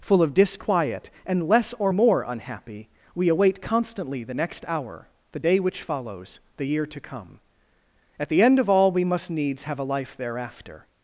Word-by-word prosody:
Full 190 -4 +4
of 150 -4 0
disquiet 190 -2 +1
and 180 -3 -1
less 235 +2 +3
or 195 -3 +1
more 215 +3 +4
unhappy, 115 -3 -10 0.3
we 175 0 +1
await 190 +3 +3
constantly 210 - -3
the 125 +2 -10
next 165 +5 -4
hour, 155 -8 -6 0.2
the - - -8
day 180 +4 +3
which 185 -1 -3
follows, 115 - -8 0.2
the 140 - -4
year 150 +2 -1
to 150 -1 -12
come. 110 -10 -14 0.8
At 145 -1 -4
the 160 - +4
end 260 +2 +7
of 250 - +1
all 190 0 +6
we 180 0 +1
must 180 0 -2
needs 145 -3 -3
have 150 -2 -6
a 135 - -4
life 135 -1 -5
thereafter. 120 -1 -9
160 Hz, 185 wpm, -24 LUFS, 135-190 Hz, 0.8 s, end